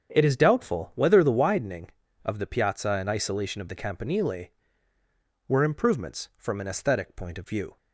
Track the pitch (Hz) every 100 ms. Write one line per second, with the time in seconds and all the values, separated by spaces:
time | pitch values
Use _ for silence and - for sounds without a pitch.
0 | _ 156 151 131 156 247 - 87 82 -
1 | 147 196 147 117 156 202 104 87 87 _
2 | _ _ - 104 98 - 104 - 104 101
3 | 95 107 - 98 98 104 90 90 104 92
4 | 120 196 160 92 - _ _ _ _ _
5 | _ _ _ _ - 135 151 147 240 156
6 | 80 - - _ - 101 98 - - 117
7 | 92 - 90 87 - 107 92 _ _